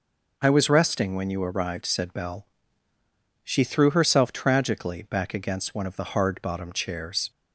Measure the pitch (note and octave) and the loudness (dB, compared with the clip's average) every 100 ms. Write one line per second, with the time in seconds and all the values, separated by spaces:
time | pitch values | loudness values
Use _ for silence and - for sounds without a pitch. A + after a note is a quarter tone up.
0 | _ _ _ _ C#3 C#3+ C#3 D3 E3+ - | _ _ _ _ 4 4 6 4 4 0
1 | G2 F#2+ F#2+ F#2+ F2+ F#2+ F2+ F2 - - | -2 0 -2 -2 -2 -2 -2 -4 -4 -4
2 | F2+ G2+ F2+ F2+ - _ _ _ _ _ | -4 -4 -6 -8 -14 _ _ _ _ _
3 | _ _ _ _ - - B2+ - C#3+ D#3+ | _ _ _ _ -4 0 2 4 4 4
4 | D#3+ C#3 B2+ - C#3 C3+ B2+ A2 F2+ F2 | 4 4 2 0 2 2 0 -4 -4 -8
5 | F#2 G2+ F#2 G#2 F#2 F#2+ - G#2+ F#2+ - | -4 -4 -4 -6 -4 -6 -6 -6 -6 -6
6 | F2+ A2 F#2+ F#2 F#2+ F2 F2 - - E2 | -2 0 0 0 -6 -6 -6 -8 -6 -8
7 | E2 F#2+ - _ _ | -6 -6 -8 _ _